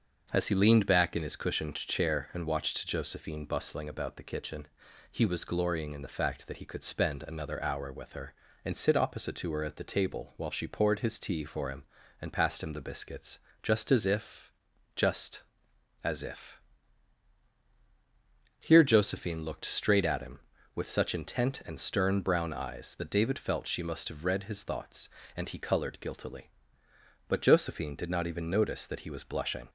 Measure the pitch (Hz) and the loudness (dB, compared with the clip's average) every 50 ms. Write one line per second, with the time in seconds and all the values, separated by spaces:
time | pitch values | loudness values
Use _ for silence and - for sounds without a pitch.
0 | _ _ _ _ _ _ - 92 - - 104 95 101 110 117 113 101 - 92 90 | _ _ _ _ _ _ 0 0 2 4 4 6 8 8 8 8 8 6 6 4
1 | 87 - - 87 78 73 - - - 90 - - 80 76 76 - - - - - | 4 2 0 -4 -2 -2 -4 -2 -2 -2 -2 -2 -4 -4 -6 -8 -6 -4 0 0
2 | 90 80 78 73 71 - - 87 82 78 78 76 - - - - - - - 82 | 2 2 2 -2 -4 -4 -6 -4 -2 0 -2 0 0 -2 -4 -2 -4 -2 -2 -2
3 | 73 - - 76 - 80 78 78 76 73 73 73 - - - 76 76 73 73 76 | -2 -2 -4 -4 -4 -6 -6 -6 -4 -2 -4 -2 -2 -4 -6 -6 -6 -6 -6 -6
4 | 71 69 - - - - - 78 - - 78 76 76 - _ _ - - - - | -6 -6 -6 -10 -10 -6 -8 -6 -6 -6 -8 -8 -10 -12 _ _ -20 -20 -20 -20
5 | - - - - 117 95 87 85 - - 87 87 87 87 85 80 78 73 73 71 | -20 -14 0 0 2 2 2 0 0 0 0 0 2 0 0 -2 -2 -4 -6 -8
6 | 69 - - - 82 71 69 - - - 76 - - - - 73 - - - - | -10 -8 -4 -2 -2 -2 -2 -4 -10 -12 -10 -10 -10 -10 -8 -2 -2 -2 0 2
7 | 98 80 73 69 - - 80 80 76 71 76 - - 76 71 71 69 69 65 - | 0 0 0 -6 -8 -8 -6 -6 -6 -6 -4 -4 -2 -4 -2 -4 -6 -8 -8 -10
8 | 65 - - 71 67 69 - _ _ _ - _ _ 92 92 - - - 151 135 | -12 -10 -10 -10 -10 -10 -14 _ _ _ -20 _ _ -4 -2 2 2 4 4 4
9 | 131 - - - - - - - - 85 78 76 76 76 - - 85 - - 101 | 2 0 0 -4 -4 -4 -4 -4 -4 -2 -2 -2 -4 -4 -6 -8 -8 -2 0 2
10 | 95 - - 60 62 - - - 82 78 - - - - - - 107 104 104 98 | 2 2 0 -6 -8 -10 -8 -6 -6 -4 -4 -4 -6 -6 0 2 4 4 4 2
11 | - 117 - - - - 92 78 73 - - 78 71 67 67 67 - _ _ - | 0 -2 -2 -2 -2 -2 -2 -2 -2 -4 -4 -4 -4 -4 -4 -8 -12 _ _ -20
12 | - - _ _ - 80 - - 82 80 - - - 80 78 78 69 - - - | -20 -20 _ _ -8 -6 0 2 2 2 2 -2 -4 -4 -4 -6 -6 -6 -8 -8
13 | - - - - - - - - _ - _ _ - - 110 - - - 135 113 | -8 -8 -10 -8 -8 -8 -10 -10 _ -20 _ _ 0 2 2 2 4 4 4 4
14 | - 95 101 107 - - - - - - _ _ _ _ _ _ _ _ _ - | 6 4 2 2 -2 -10 -16 -18 -20 -20 _ _ _ _ _ _ _ _ _ 2
15 | - 95 98 - - - - - - _ _ _ _ _ _ _ _ _ _ _ | 2 4 4 2 0 0 -2 -8 -12 _ _ _ _ _ _ _ _ _ _ _
16 | - 85 80 73 71 60 - - - - - - _ _ _ _ _ _ _ _ | -2 -2 -2 0 -4 -6 -8 -10 -16 -18 -20 -20 _ _ _ _ _ _ _ _
17 | _ _ _ _ _ _ _ _ _ _ _ _ _ _ _ _ _ _ _ _ | _ _ _ _ _ _ _ _ _ _ _ _ _ _ _ _ _ _ _ _
18 | _ _ _ _ _ _ _ _ _ _ _ _ - - 160 165 156 - 117 107 | _ _ _ _ _ _ _ _ _ _ _ _ 4 8 10 10 10 10 6 6
19 | 101 - - - - 87 82 82 78 80 78 - - - - - - - 101 101 | 6 4 -2 -2 -4 -4 -4 -4 -4 -6 -6 -4 -2 2 2 2 4 4 4 4
20 | 87 80 73 65 - - - - - _ _ _ _ _ _ 87 - - - 104 | 4 2 0 0 -4 -10 -12 -16 -20 _ _ _ _ _ _ -6 -2 0 0 0
21 | 98 - - 85 78 - - - 123 135 135 - - - 82 80 - - - 101 | 0 0 -2 -4 -6 -4 -2 0 0 0 -2 -4 -8 -6 -4 -2 -2 0 2 2
22 | 95 95 98 98 90 95 90 85 82 82 76 - 67 64 62 62 - - - - | 2 2 2 2 2 2 0 0 0 -2 -4 -6 -6 -8 -8 -8 -6 -6 -4 -6
23 | - - - 101 110 123 131 - - - 87 71 - - - - 85 85 80 - | -6 0 2 2 2 2 0 -4 -2 -2 -2 -2 -2 -4 -4 -4 -2 -4 -2 -2
24 | - - 82 73 78 90 92 98 98 101 104 - - - 69 62 - - - - | -2 -4 -6 -4 0 0 0 0 -2 -4 -4 -4 -2 -2 -4 -6 -6 -8 -8 -8
25 | - - - - - - - - 87 - - - - - 98 85 76 69 - - | -8 -8 -12 -20 -20 -12 -8 -8 -6 -6 -6 -8 0 2 2 2 2 -4 -8 -6
26 | - 82 71 - - 71 64 65 - _ _ _ _ _ _ _ _ _ _ - | -8 -8 -8 -8 -10 -10 -10 -12 -14 _ _ _ _ _ _ _ _ _ _ -20
27 | - - _ _ _ _ - - - 127 151 170 - - - - 82 73 73 - | -20 -20 _ _ _ _ -4 2 6 6 8 8 6 0 -2 -4 -6 -4 -4 -6
28 | 87 85 90 87 85 85 80 85 82 82 87 107 110 - - - - - - - | -4 -2 0 0 0 -2 -2 -2 -2 2 2 2 2 2 0 -4 -4 -4 -4 -6
29 | - 80 71 67 - _ 76 73 67 - - 64 64 - | -6 -6 -4 -4 -4 _ -2 -2 -2 -2 -4 -6 -8 -10